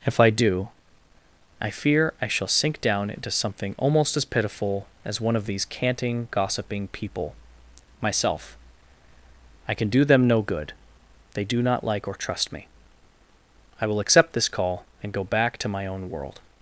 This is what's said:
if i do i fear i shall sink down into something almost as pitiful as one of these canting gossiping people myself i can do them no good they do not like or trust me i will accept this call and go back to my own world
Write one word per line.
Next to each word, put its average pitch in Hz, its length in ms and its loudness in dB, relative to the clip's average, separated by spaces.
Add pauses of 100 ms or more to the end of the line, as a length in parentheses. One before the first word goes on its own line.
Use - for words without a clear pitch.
if - 160 2
i 113 120 8
do 101 380 0 (920)
i 110 80 -4
fear 151 440 2 (100)
i 107 40 -2
shall 98 200 -2
sink - 340 0
down 101 300 0
into - 180 -10
something 98 480 -4
almost 147 400 2
as 143 80 0
pitiful 101 640 -2 (180)
as 107 160 -6
one 113 140 2
of 104 100 -2
these 98 220 -4
canting 120 680 -2
gossiping 101 580 -2
people 90 440 -8 (640)
myself - 540 -2 (1120)
i - 60 -2
can 110 160 0
do 131 160 4
them 127 220 8
no 113 140 4
good 80 320 -4 (600)
they 104 100 -2
do 120 180 0
not 123 220 0
like 104 240 -2
or 98 60 -6
trust - 380 -6
me - 160 -14 (1120)
i 113 60 0
will 107 140 0
accept - 340 6
this - 140 0
call 90 400 -4 (160)
and 104 80 -6
go 98 120 -2
back 110 340 0
to - 100 -6
my 98 180 -4
own 95 240 -8
world 73 300 -10 (220)